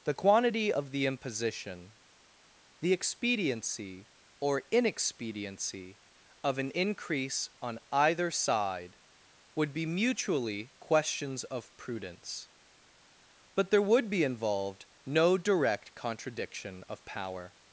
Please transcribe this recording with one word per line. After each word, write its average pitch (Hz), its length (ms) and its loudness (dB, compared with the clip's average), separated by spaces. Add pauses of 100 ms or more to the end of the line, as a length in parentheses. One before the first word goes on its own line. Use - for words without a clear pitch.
The 151 120 0
quantity 214 580 4
of 143 180 -2
the 135 140 2
imposition, 110 880 -4 (880)
the 170 100 2
expediency 123 1160 -2 (320)
or 143 320 0
inexpediency 101 1300 -2 (440)
of 135 140 2
an 135 140 -2
increase 160 840 -2 (100)
on 120 200 -6 (100)
either 160 400 4
side, 95 680 -2 (580)
would 151 160 0
be 160 120 -2
mutually 156 920 0
questions 143 680 0
of - 320 -8
prudence; - 720 -10 (1080)
but 190 140 2
there 208 120 6
would 220 260 4
be 185 140 2
involved 104 640 -2 (180)
no 165 320 4
direct 165 580 2
contradiction 110 920 -8
of - 160 -10
power. 92 500 -8 (180)